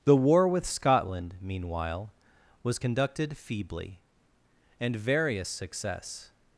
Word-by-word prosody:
The 145 -1 +9
war 155 +8 +7
with 180 -2 +1
Scotland, 95 -9 +2
meanwhile, 90 0 -6 0.5
was 120 0 -1
conducted 140 +4 -1
feebly 95 -5 -8 0.8
and 120 0 -1
various 120 - +1
success. - - -7
120 Hz, 100 wpm, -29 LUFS, 95-140 Hz, 0.8 s, The